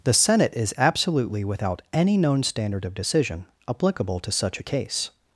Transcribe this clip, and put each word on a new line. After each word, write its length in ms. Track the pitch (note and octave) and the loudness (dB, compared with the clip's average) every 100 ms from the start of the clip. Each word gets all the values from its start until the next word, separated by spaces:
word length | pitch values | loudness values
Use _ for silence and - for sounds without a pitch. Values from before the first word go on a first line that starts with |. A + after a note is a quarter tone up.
The 100 | C3+ | 2
Senate 400 | A#2 - A3 C#3+ | 2 4 4 2
is 180 | - A2 - | 0 -4 2
absolutely 640 | C#3 - - D3+ A#2 G#2 | 2 2 0 0 0 -4
without 400 | G2+ G2 G2 F2+ _ | -4 -2 -2 -4 _
any 240 | D#3 F#3 G3+ | 0 2 4
known 240 | D#3 C3+ | 4 2
standard 440 | C3 - G#2+ G2 | 0 -2 -2 -2
of 100 | F#2+ | -4
decision 500 | F#2+ - E3 C3 E2+ F#2 _ - | -6 0 0 0 -4 -10 _ -8
applicable 500 | - F#3 - G2 F2+ | 0 0 0 -4 -4
to 100 | - | -2
such 280 | - G2 - | -2 -2 -4
a 40 | |
case. 480 | - C#3 - - - _ _ | -4 -4 -4 -6 -8 _ _